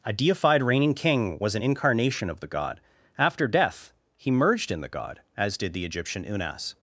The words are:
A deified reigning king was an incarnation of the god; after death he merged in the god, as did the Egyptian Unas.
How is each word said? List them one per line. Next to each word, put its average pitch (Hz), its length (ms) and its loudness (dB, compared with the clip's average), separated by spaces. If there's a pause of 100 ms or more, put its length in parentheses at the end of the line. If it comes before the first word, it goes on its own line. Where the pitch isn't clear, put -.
A 110 100 -4
deified 151 500 4
reigning 139 320 4
king 123 440 0
was 101 140 0
an 110 100 -2
incarnation 127 680 0
of 80 100 -8
the 78 80 -12
god; 71 320 -6 (380)
after 147 300 0
death 151 440 0 (240)
he - 160 -2
merged 180 400 2
in 82 80 -2
the 67 80 -10
god, 55 320 -10 (160)
as 101 220 -2
did 90 160 -4
the 90 100 -4
Egyptian 87 400 -8
Unas. 87 520 -8 (180)